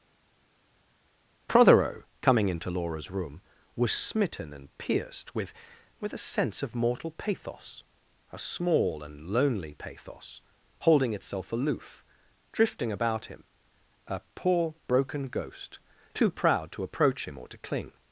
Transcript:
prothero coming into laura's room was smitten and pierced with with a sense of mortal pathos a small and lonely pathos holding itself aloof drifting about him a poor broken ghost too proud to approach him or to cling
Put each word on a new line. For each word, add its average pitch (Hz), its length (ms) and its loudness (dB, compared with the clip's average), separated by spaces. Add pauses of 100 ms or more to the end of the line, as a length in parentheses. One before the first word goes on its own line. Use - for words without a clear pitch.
(1500)
prothero 98 540 8 (180)
coming 113 260 6
into 90 220 -2
laura's 85 400 -4
room 90 300 -6 (340)
was 117 160 0
smitten - 600 -2
and 69 160 -14 (100)
pierced - 560 -4
with 104 180 -4 (480)
with 214 120 -6
a - 120 -4
sense - 380 0
of 123 140 -6
mortal 120 340 0
pathos - 720 -8 (500)
a 95 60 -10
small 107 640 0
and 73 240 -12
lonely 101 480 0
pathos - 680 -14 (440)
holding 135 260 6
itself 98 400 -6
aloof 123 520 -4 (480)
drifting 135 400 0
about 110 340 -2
him - 160 -14 (640)
a 98 140 -4 (160)
poor 170 380 0 (120)
broken 135 400 0
ghost - 540 -8 (320)
too 220 180 2
proud 107 420 0
to 101 120 -4
approach 135 420 0
him 71 120 -10
or 60 100 -12
to - 80 -12
cling 90 360 -6 (200)